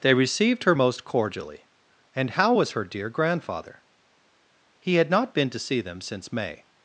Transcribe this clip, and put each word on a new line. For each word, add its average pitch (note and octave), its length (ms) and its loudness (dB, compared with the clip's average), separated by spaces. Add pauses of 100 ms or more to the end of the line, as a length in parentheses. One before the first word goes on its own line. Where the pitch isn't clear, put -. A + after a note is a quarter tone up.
They C3+ 120 6
received G#3 500 2
her F3+ 120 6
most B2+ 300 2
cordially: F#2+ 640 -4 (500)
And C3 160 -2
how A3 240 2
was F#3+ 180 2
her G#2+ 120 -4
dear G2+ 260 -8
grandfather? D#3 720 -4 (960)
He F3+ 160 -2
had D#3+ 140 4
not G#3 260 0
been C#3 160 0
to A#2 80 -10
see B2+ 220 -2
them F2+ 200 -10
since - 320 -12
May. F#2+ 340 -8 (180)